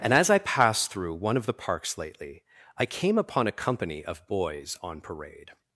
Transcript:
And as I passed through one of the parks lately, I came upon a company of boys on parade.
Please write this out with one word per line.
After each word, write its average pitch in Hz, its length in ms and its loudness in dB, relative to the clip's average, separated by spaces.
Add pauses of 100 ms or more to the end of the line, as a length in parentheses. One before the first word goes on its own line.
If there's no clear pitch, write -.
And 117 140 4
as 160 160 6
I 101 80 6
passed - 520 4
through 90 220 -4
one 107 240 0
of 117 80 0
the 113 80 -2
parks - 420 -4
lately, 78 460 -10 (340)
I 127 120 0
came 214 320 0
upon 131 260 0
a 104 60 2
company 82 520 -4
of - 240 -10
boys 78 540 -4
on 85 180 -10
parade. 76 520 -14 (240)